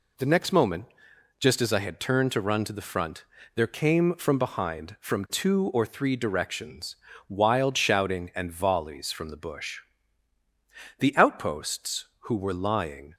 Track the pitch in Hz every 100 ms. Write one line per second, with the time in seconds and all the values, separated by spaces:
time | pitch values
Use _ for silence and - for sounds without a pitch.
0 | _ - 135 175 - 175 117 85 110 _
1 | - - _ _ 131 - 117 104 98 82
2 | - 131 131 120 98 107 104 101 - 92
3 | 82 90 - - - - 113 - 151 165
4 | 170 170 - 139 127 - 90 80 80 104
5 | - 107 98 - 190 196 190 120 107 -
6 | 139 127 113 92 90 - 76 80 - -
7 | - - _ 98 107 127 135 131 - 101
8 | 98 92 87 95 90 82 98 90 78 71
9 | - - 80 76 82 73 - - _ _
10 | _ _ _ _ _ _ _ - - _
11 | 135 - 247 - 90 76 - - - -
12 | - _ - 110 95 90 101 107 80 71
13 | 71